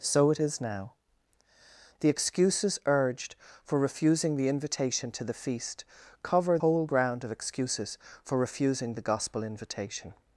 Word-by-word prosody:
So 145 +1 +6
it 155 - 0
is 150 -1 0
now. 105 -6 -7 1.1
The 155 - +5
excuses 185 +6 +3
urged 130 -4 +2 0.3
for 145 - 0
refusing 155 +3 +2
the 135 -1 +1
invitation 135 -3 -1
to 120 - -7
the 120 0 -4
feast 120 -1 -6 0.4
cover 180 -1 +3
whole 160 0 +4
ground 130 -4 +1
of 110 - -6
excuses 115 -3 -4 0.2
for 130 - -1
refusing 125 -1 -1
the 115 - -8
gospel 110 +1 -2
invitation. 105 -2 -8
135 Hz, 140 wpm, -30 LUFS, 120-150 Hz, 1.1 s, So